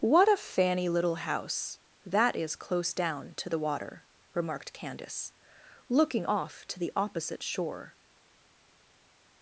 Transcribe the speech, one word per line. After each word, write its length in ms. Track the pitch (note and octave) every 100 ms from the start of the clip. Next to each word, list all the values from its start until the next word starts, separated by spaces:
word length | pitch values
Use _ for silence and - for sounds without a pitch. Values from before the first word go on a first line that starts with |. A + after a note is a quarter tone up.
"What 260 | A3 D#4+ G4+
a 100 | G#4
fanny 520 | - - F#3 F3+ F3+
little 320 | E3+ F3 E3 D#3+
house 500 | C3+ F#2+ - - - _ _
that 320 | F#3 G3 A#3+
is 200 | - D#3
close 360 | - - F3+ E3+
down 440 | - E3+ D3 D3
to 140 | D#3+ F3+
the 100 | D#3+
water!" 480 | D3+ D3 - E3 - _ _
remarked 400 | F3 E3 C#3 -
Candace, 600 | - D3+ C3 - - - _ - - - - _
looking 360 | B3+ D#4 A#3+
off 420 | - G#3 D3 - -
to 100 | F#3
the 140 | F3
opposite 480 | - G#3 E3+ - E3+
shore. 540 | - - E3 F#2 D#3+ _ _ _ _ _ _ _ _ _ _ _ _ _ _ _